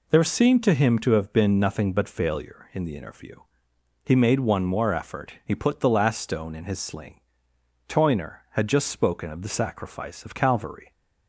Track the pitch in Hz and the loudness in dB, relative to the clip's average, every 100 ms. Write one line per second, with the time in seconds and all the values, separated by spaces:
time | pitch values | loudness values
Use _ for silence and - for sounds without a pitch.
0 | _ 160 160 - 240 254 226 131 131 113 | _ 2 2 4 4 6 4 4 4 4
1 | 123 110 98 113 104 101 101 - 101 95 | 4 2 2 2 4 4 2 0 -2 0
2 | 95 - 82 76 71 - - 98 85 73 | -4 -2 -2 -2 -8 -18 -12 -8 -8 -8
3 | - - - - _ _ _ _ _ _ | -14 -16 -20 -20 _ _ _ _ _ _
4 | - 131 120 135 120 98 90 95 113 82 | 2 4 4 2 2 2 2 0 0 -2
5 | - 73 73 - - 104 147 147 135 110 | -6 -14 -14 -18 -6 -2 -2 0 0 2
6 | 110 110 - 82 80 78 90 95 - 78 | 2 -2 -6 -6 -6 -10 -8 -8 -8 -10
7 | 76 - _ _ _ _ _ _ _ - | -16 -20 _ _ _ _ _ _ _ 0
8 | 156 110 80 - _ - 104 143 - - | 2 0 -4 -14 _ -4 0 0 0 -2
9 | 104 85 80 80 101 - 104 - - - | -2 -2 -8 -10 -8 -4 -4 -6 -14 -12
10 | 76 - - - 135 117 76 - - _ | -14 -14 -16 -2 0 0 -4 -14 -20 _
11 | _ _ | _ _